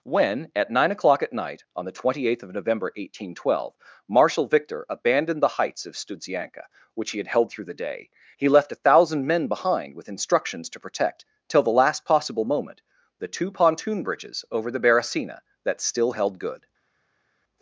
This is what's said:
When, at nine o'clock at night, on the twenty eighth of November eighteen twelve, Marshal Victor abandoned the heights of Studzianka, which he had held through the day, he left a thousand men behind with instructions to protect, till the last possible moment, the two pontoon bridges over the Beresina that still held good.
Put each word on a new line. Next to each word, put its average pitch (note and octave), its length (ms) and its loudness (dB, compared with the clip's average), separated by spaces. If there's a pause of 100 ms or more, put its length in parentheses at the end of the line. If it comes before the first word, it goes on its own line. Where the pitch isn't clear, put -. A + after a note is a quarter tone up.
When, C#3 520 0
at G2+ 160 0
nine C3+ 180 4
o'clock D#3+ 320 4
at - 120 -4
night, D#2 300 -8 (120)
on F2+ 100 -6
the F#2 80 -8
twenty C3 240 -2
eighth A#2+ 240 0
of F#2 120 -14
November G2 420 -2
eighteen G2 380 -12
twelve, D#2+ 420 -4 (320)
Marshal C#3 380 4
Victor D3 420 0
abandoned D3 540 0
the C#3 140 0
heights - 280 -2
of E2 100 -14
Studzianka, - 760 -10 (260)
which A2 160 -6
he G#2+ 80 -6
had F#2+ 80 -6
held A#2 240 2
through G2+ 160 -12
the F2 80 -12
day, D2 340 -10 (280)
he C#3 120 -2
left C#3 240 6
a - 100 -12
thousand D3+ 440 4
men D#3 220 0
behind G2 480 -4
with E2 120 -16
instructions G2 640 -4
to - 100 -16
protect, - 460 -4 (220)
till A#2 160 4
the A#2 80 2
last C3 340 2
possible A2 400 0
moment, B2+ 380 -4 (340)
the F#2 100 -8
two F#3 220 -6
pontoon F3 540 0
bridges E2 480 -8
over A2+ 180 -4
the B2 100 -6
Beresina A#2+ 600 2 (240)
that F#2+ 180 -4
still A#2+ 300 0
held G2+ 260 -2
good. F2 300 -8 (920)